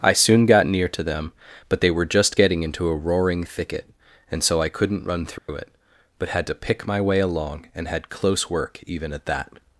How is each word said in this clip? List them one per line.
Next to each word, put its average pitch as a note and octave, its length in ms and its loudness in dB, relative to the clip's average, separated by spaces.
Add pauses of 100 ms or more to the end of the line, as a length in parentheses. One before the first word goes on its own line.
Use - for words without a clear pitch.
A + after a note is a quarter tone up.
I G2 100 6
soon A2+ 340 6
got G#2 180 8
near F#2 240 0
to - 140 -6
them, D#2 280 -4 (360)
but - 140 0
they F2+ 100 4
were E2+ 140 2
just G2+ 320 2
getting F2+ 280 4
into E2 260 -4
a D#2+ 60 0
roaring F2 500 0
thicket, - 440 -8 (420)
and E2 120 -4
so E2 180 2
I D#2+ 80 0
couldn't G2 380 -2
run F2 180 -4
through - 300 -12
it, - 140 -12 (500)
but F#2 100 -4
had - 180 -2
to - 80 -4
pick - 320 -4
my G#2 140 -2
way G2 200 2
along, D#2 540 -2
and E2 140 -8
had E2 220 -8
close - 400 -2
work E2 360 -4
even D#2+ 280 -8
at C#2+ 120 -12
that. C#2 220 -4 (320)